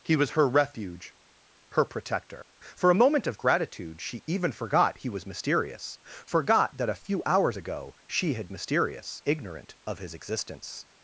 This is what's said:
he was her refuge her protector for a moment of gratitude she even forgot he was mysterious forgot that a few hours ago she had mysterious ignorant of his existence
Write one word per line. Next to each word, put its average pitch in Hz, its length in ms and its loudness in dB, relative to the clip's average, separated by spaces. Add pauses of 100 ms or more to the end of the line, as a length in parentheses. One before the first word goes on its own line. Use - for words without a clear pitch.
he 160 120 2
was 139 160 2
her 147 180 4
refuge 117 640 0 (560)
her 151 140 4
protector - 580 -6 (160)
for - 320 2
a 185 100 6
moment 277 240 6
of 117 120 -2
gratitude 123 640 0
she - 260 -10
even 175 240 0
forgot 120 460 2
he - 120 -6
was 98 160 -4
mysterious 95 760 -4
forgot 160 760 0
that 123 120 0
a 101 120 -4
few 190 240 -2
hours 151 320 2
ago 80 400 -8 (140)
she 170 240 -2
had 107 160 -4
mysterious 95 760 -4
ignorant 104 520 -4 (100)
of 98 140 -6
his 87 160 -10
existence - 720 -8 (160)